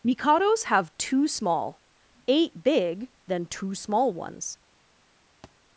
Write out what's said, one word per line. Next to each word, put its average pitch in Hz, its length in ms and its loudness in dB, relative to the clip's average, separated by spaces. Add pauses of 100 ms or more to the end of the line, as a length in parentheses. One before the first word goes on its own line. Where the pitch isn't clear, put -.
Mikados 330 600 2
have 196 340 0
two 277 300 0
small, 156 560 -4 (460)
eight 277 340 2
big, 208 460 0 (180)
then 175 200 -2
two 196 280 -8
small 208 380 0
ones. - 460 -12 (1160)